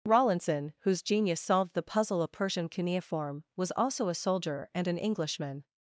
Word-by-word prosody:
Rawlinson, 175 - +4
whose 185 -3 +1
genius 205 -6 +2
solved 185 -1 +2
the 170 - 0
puzzle 210 -3 +1
of 155 - -3
Persian 190 -5 -1
cuneiform, 160 -5 -3
was 185 -1 -1
also 245 -1 +1
a 175 - 0
soldier 170 -5 -1
and 180 +1 -1
an 175 0 0
Englishman. 155 -8 -2
180 Hz, 165 wpm, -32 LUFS, 160-195 Hz, -, Rawlinson